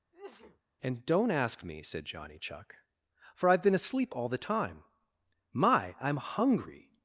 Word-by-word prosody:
"And 125 -2 -5
don't 200 +8 +3
ask 120 -6 -1
me," 80 -3 -12
said - - -4
Johnny 75 0 -11
Chuck, - - -11 0.6
"for 180 0 +4
I've 185 0 +6
been 200 0 +5
asleep 255 - 0
all 120 0 -3
the 125 0 -3
time. 95 - -3 0.7
My, 90 0 +4
I'm 145 +2 -1
hungry!" 240 - -1
135 Hz, 145 wpm, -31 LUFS, -, 0.7 s, I've